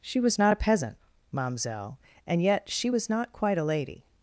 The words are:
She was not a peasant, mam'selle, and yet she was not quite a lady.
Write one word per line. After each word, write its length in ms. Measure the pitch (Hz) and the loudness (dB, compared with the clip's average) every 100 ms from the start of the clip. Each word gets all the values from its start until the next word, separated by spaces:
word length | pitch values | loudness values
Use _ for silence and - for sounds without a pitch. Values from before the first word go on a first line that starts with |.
She 180 | - 254 | -2 0
was 200 | 240 208 | 2 4
not 140 | 208 | 4
a 60 | 208 | 4
peasant, 400 | - 220 120 - _ _ _ | 2 2 0 -10 _ _ _
mam'selle, 640 | 135 127 123 120 107 101 127 _ _ - | -4 -4 -4 -6 -6 -10 -12 _ _ -2
and 160 | 170 | 0
yet 260 | 185 202 - | 2 0 -2
she 220 | - 240 | -4 -2
was 200 | 240 - | -2 -2
not 240 | 220 240 | -4 -4
quite 260 | - 208 180 | -4 -2 0
a 60 | |
lady. 400 | 156 156 139 - _ _ | 0 -2 -4 -12 _ _